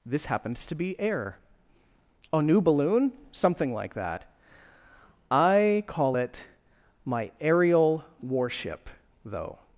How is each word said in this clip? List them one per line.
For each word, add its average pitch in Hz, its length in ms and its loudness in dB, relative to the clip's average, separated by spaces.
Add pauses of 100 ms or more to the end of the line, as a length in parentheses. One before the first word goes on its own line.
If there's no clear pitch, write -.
"This 127 200 -6
happens 117 400 -6
to 170 100 -10
be 180 240 -6
air." 147 380 -6 (960)
"A 156 80 2
new 156 180 4
balloon?" 180 540 2 (180)
"Something 175 400 0
like 101 220 -8
that. 87 320 -8 (1040)
I 202 560 4
call 135 320 0
it 123 320 -4 (580)
my 117 360 -4
aerial 160 640 4 (160)
warship, 123 680 -4 (360)
though." 82 340 -10 (180)